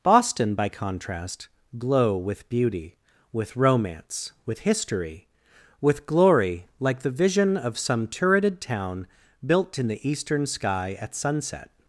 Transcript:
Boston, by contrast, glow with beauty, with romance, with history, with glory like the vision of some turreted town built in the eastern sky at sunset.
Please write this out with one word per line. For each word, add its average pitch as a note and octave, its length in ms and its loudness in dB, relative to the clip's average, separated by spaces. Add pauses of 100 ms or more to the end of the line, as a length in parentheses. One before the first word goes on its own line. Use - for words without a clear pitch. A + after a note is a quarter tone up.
Boston, F3+ 520 4
by G#2 160 -2
contrast, F#2 760 -8 (300)
glow A#2+ 380 2
with F#2 320 -6
beauty, G#2 480 -2 (380)
with A2 220 -4
romance, A#2+ 760 0 (140)
with A2+ 140 -6
history, F#2+ 680 -4 (540)
with C#3+ 240 2
glory C3 640 4 (120)
like C3 220 -2
the C#3 80 -2
vision F#3+ 480 2
of A#2+ 200 -4
some A2+ 300 -2
turreted F#3+ 540 2
town F#2 440 -6 (400)
built F3+ 320 2
in B2 100 0
the G#2+ 200 -4
eastern C#3+ 380 -2
sky F#2+ 540 -4
at G#2+ 140 -10
sunset. - 560 -6 (180)